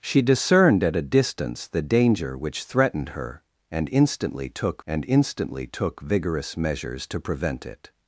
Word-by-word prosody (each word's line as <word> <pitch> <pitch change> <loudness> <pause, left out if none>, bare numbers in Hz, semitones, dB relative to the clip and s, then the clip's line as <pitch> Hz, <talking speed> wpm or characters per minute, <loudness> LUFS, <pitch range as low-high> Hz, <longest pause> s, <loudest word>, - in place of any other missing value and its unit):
She 140 - +3
discerned 135 - +6
at 85 - +1
a 85 - +1
distance 70 - 0
the 80 - -3
danger 110 - +2
which 75 +3 -6
threatened 125 - 0
her; - - -10 0.3
and 80 -1 -3
instantly 135 - +1
took - - -5
and 80 0 -4
instantly 130 - 0
took - - -5
vigorous 80 -1 -3
measures 75 -5 -4
to - - -6
prevent 65 -2 -5
it. - - -15
80 Hz, 155 wpm, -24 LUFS, -, 0.3 s, discerned